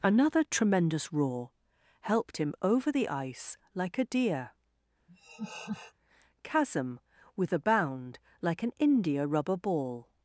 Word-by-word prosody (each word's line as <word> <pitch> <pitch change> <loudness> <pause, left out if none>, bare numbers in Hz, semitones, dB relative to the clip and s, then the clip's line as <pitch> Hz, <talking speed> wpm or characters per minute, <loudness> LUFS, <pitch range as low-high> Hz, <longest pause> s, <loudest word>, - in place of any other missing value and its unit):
Another 285 +11 +6
tremendous 180 - +2
roar 130 -4 -1 0.5
helped 225 +1 0
him 150 -2 -2
over 250 +10 +3
the 275 -6 +1
ice 135 -3 -6 0.2
like 180 +5 -4
a 260 - +3
deer, 220 - -1 1.9
chasm 145 - 0 0.3
with 185 -2 -2
a 175 - +3
bound 140 - +1 0.2
like 170 +4 -2
an 235 - 0
India 205 - +3
rubber 155 +5 0
ball. 135 - -3
175 Hz, 115 wpm, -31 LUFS, 140-230 Hz, 1.9 s, Another